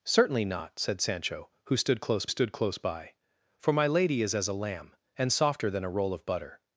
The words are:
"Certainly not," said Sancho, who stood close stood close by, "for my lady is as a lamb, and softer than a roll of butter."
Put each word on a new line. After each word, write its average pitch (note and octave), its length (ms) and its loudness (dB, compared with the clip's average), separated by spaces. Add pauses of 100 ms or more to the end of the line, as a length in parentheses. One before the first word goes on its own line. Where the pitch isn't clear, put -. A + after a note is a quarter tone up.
"Certainly D3 420 4
not," F2 340 -6
said G2+ 200 -2
Sancho, E2+ 500 -4 (160)
who C3 120 2
stood B2 240 2
close G#2+ 260 0
stood A#2+ 240 -2
close G#2 240 0
by, E2 360 -6 (440)
"for - 160 2
my D3 140 4
lady D#3 340 2
is G#2 140 0
as G2+ 120 0
a G2+ 60 -4
lamb, G2 420 -8 (220)
and C3 160 2
softer C#3+ 380 0
than F#2+ 120 -2
a F#2 60 -2
roll G2 240 0
of F2 140 -8
butter." F2+ 320 -4 (180)